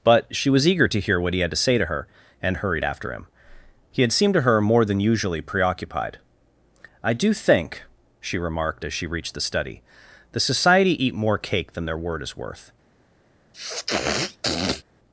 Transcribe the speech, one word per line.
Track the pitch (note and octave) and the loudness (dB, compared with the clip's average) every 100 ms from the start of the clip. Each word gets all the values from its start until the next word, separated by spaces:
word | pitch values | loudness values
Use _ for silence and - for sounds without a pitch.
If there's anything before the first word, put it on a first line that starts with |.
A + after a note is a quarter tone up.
But | A2+ A#2 - | 6 4 2
she | - C#3 | -4 2
was | C3+ D3+ | 4 4
eager | F#3 A#2 | 4 2
to | G#2+ | 2
hear | G2+ F#2 | 0 0
what | F2 | 2
he | F2+ | 0
had | F2 | 0
to | F2 | 0
say | - A#2+ | 2 2
to | |
her, | E2 D2 - _ _ _ | 0 -4 -8 _ _ _
and | F#2 F2+ | -4 -2
hurried | G2+ D#2+ | -2 -2
after | C#2+ C#2+ B1+ | -4 -6 -10
him. | A1+ - _ - - - _ _ | -10 -14 _ -20 -20 -20 _ _
He | - | 0
had | A#2+ | 0
seemed | - G3+ F#3 | 2 2 4
to | |
her | A#2+ A2 | 4 4
more | G#2 A#2 G#2+ | 4 4 4
than | G2 | 2
usually | G#2 A2 G2 E2 | 2 0 0 -4
preoccupied. | D#2 G2 F#2 F2+ E2+ C#2+ A1+ - _ _ _ _ _ _ - _ | -4 0 0 0 -6 -6 -6 -10 _ _ _ _ _ _ -20 _
"I | A2 | -4
do | A#2+ G#3 | 0 0
think," | G#3 - A#2 D#2 - - _ _ _ | 2 4 2 2 -12 -18 _ _ _
she | - F#2 | -8 -4
remarked | E2+ E2 D#2+ - | -4 -2 -4 -4
as | D#2 | -8
she | - E2 | -6 -6
reached | E2 - | -6 -6
the | D2 | -8
study, | - E2+ C#2+ A1 _ - - - _ | -4 -4 -6 -12 _ -20 -20 -20 _
"the | A2+ | -4
Society | - B2+ F3+ F#3 F#3+ E3 | -2 2 4 6 4 2
eat | B2+ G2 | -2 0
more | A2 G#2 | 0 0
cake | - G2 D#2+ | 0 -4 -2
than | - E2 | -6 -6
their | D#2+ | -4
word | E2+ D#2+ | -4 -6
is | B1+ - | -8 -10
worth." | G#1+ - - _ _ _ _ _ _ _ _ - - - - - D#2 A2 F3+ - - D#2+ F#2 - _ _ _ | -12 -12 -18 _ _ _ _ _ _ _ _ -16 -10 -8 -4 -2 -2 -4 -6 -6 -4 -2 -2 -4 _ _ _